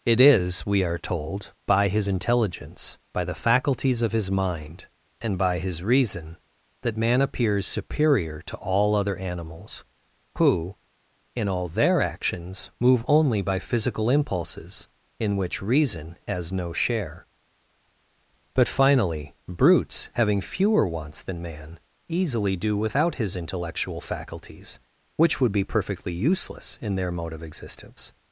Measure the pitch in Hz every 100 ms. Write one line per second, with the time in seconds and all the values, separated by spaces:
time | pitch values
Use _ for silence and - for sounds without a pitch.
0 | - 113 135 110 90 90 - 101 90 85
1 | - 85 82 98 - _ - 98 101 104
2 | 98 95 - 123 104 - 80 87 - -
3 | _ 92 87 82 117 127 - 131 135 117
4 | 117 110 95 95 95 82 76 82 - _
5 | _ _ - 95 92 87 92 82 95 135
6 | 120 87 80 82 _ _ _ _ 120 110
7 | 113 123 135 - 113 101 98 - - -
8 | 151 123 80 78 - - 95 95 104 104
9 | 101 92 92 87 82 85 104 - - _
10 | _ _ _ - 160 90 85 - _ _
11 | _ _ _ - 101 92 90 90 147 175
12 | 90 82 - 92 85 92 - _ 123 123
13 | 113 151 151 107 95 95 - 120 - -
14 | 110 143 147 92 87 - 82 - - _
15 | _ _ 107 101 90 - 95 135 139 85
16 | 80 82 - 92 85 92 87 85 - 113
17 | 80 85 - _ _ _ _ _ _ _
18 | _ _ _ _ _ - 123 - 135 139
19 | 92 78 73 _ - 87 123 120 78 -
20 | - - 107 101 - - 202 214 95 80
21 | 78 - - 87 85 76 73 82 _ _
22 | - 170 180 120 101 95 104 104 110 135
23 | 165 - 104 92 85 92 85 - - 82
24 | - 80 80 85 - 82 95 - _ _
25 | _ - 165 - 120 101 95 110 - 95
26 | 95 87 120 190 - - - - 110 95
27 | 90 87 82 80 80 78 - - - -
28 | - _ _